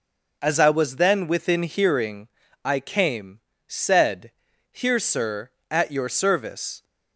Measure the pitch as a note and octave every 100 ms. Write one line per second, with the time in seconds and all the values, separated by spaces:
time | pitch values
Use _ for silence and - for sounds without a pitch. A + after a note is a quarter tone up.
0 | _ _ _ _ D3+ D3+ D3+ D#3 D3 C3
1 | F3+ G3+ E3 E3+ - F3 E3+ - G3 C#3
2 | G#2+ G2+ G#2+ _ _ _ C3+ C#3 - G#3
3 | F3 A#2 G2 G2+ _ _ _ - - F#3
4 | C3 F#2+ - _ _ _ _ - B3 A#3+
5 | - C#3 A2+ G#2 A#2 _ _ D#3+ D3+ C#3
6 | B2+ - G3 E3+ A2 F#2 - - _ _
7 | _